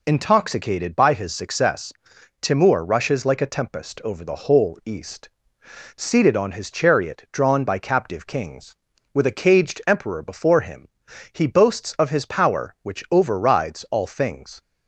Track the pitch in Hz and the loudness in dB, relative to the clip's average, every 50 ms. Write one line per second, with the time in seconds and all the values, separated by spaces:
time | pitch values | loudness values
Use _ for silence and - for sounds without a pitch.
0 | _ 151 151 135 - - 208 220 208 - - 110 - 117 98 90 90 87 80 - | _ 0 -2 -2 2 2 2 2 2 -2 -8 -6 -4 -4 -4 -4 -4 -6 0 2
1 | 131 147 143 95 101 85 - - 92 - - - 131 101 76 - - - - _ | 2 2 2 0 -6 -10 -8 -10 -10 -8 -2 0 0 0 0 -4 -14 -18 -20 _
2 | _ _ _ _ _ _ _ _ - - 147 139 170 196 135 87 82 87 107 120 | _ _ _ _ _ _ _ _ -4 -2 2 4 4 4 4 2 0 0 0 0
3 | - - 143 127 - 131 135 - 143 - - - 123 - - - - - - - | 0 0 -2 -2 0 -2 -2 -2 -4 -6 -4 -6 -6 -6 -8 -14 -14 -14 -18 -10
4 | - 113 101 82 82 78 73 - - - 143 139 110 87 60 - _ 110 110 80 | -8 -8 -8 -8 -8 -10 -10 -8 0 4 4 4 4 2 -4 -10 _ -10 -10 -10
5 | - - - - - - _ _ _ _ _ _ _ - - - - - _ - | -12 -16 -18 -20 -20 -20 _ _ _ _ _ _ _ -20 -20 -20 -20 -20 _ -12
6 | - - - 240 226 156 110 104 98 98 85 110 98 - - - 160 170 160 117 | -6 0 2 4 4 4 4 2 -4 -4 -6 -10 -12 -12 -6 0 2 2 4 2
7 | 90 78 71 - - _ - - 139 131 135 139 131 110 98 98 - - 131 127 | 0 -4 -10 -14 -18 _ -2 0 2 2 2 0 0 -2 -4 -4 -4 -2 -2 -2
8 | - - 90 78 - - - 139 104 78 65 64 - - _ _ _ _ _ _ | -2 -4 -12 -12 -12 -8 -8 -8 -8 -8 -14 -18 -20 -20 _ _ _ _ _ _
9 | _ _ _ 139 131 131 - - - 185 185 190 170 - - - - 175 208 202 | _ _ _ 0 0 0 -2 2 4 6 6 6 4 0 -6 -6 0 0 0 0
10 | - 110 90 78 76 - - - - 160 170 160 95 82 73 64 - _ _ _ | -2 -8 -8 -6 -8 -12 -12 -2 2 4 4 4 2 -2 -14 -16 -20 _ _ _
11 | _ _ - - - - _ - 165 131 - 175 214 247 220 - - - - - | _ _ -20 -20 -20 -20 _ -2 -2 2 6 6 6 6 4 -4 -12 -8 -2 -2
12 | 160 135 156 147 - _ - - 185 147 98 71 60 - _ _ _ 101 98 - | 0 0 0 -4 -4 _ -2 0 2 2 2 -2 -6 -8 _ _ _ -10 -10 -10
13 | - _ 175 180 190 123 104 92 101 131 123 87 80 80 - - - _ 120 110 | -6 _ 2 2 2 2 -2 0 2 2 2 2 0 -4 -10 -14 -10 _ -4 -4
14 | 92 - - - - 113 76 67 - - - - _ _ _ _ _ | -4 -4 -4 -4 -4 -4 -4 -10 -18 -20 -20 -20 _ _ _ _ _